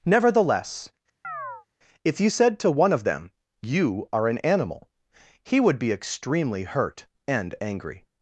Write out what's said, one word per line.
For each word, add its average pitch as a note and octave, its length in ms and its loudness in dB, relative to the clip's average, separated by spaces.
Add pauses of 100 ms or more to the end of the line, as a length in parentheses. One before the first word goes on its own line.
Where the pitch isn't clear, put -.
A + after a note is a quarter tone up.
Nevertheless, G3+ 840 2 (1120)
if D#3 160 -2
you G3+ 120 2
said A#3 320 2
to F#3+ 120 2
one E3+ 220 4
of A#2 100 0
them, E2+ 280 -4 (320)
You A#2+ 500 -2
are A2 140 0
an A#2 100 0
animal D#3 520 -2 (520)
he C4+ 200 0
would D3+ 180 2
be A#2 140 0
extremely B2 720 -4
hurt F#2+ 420 -4 (200)
and G#2+ 360 -4
angry. G2+ 440 -8 (160)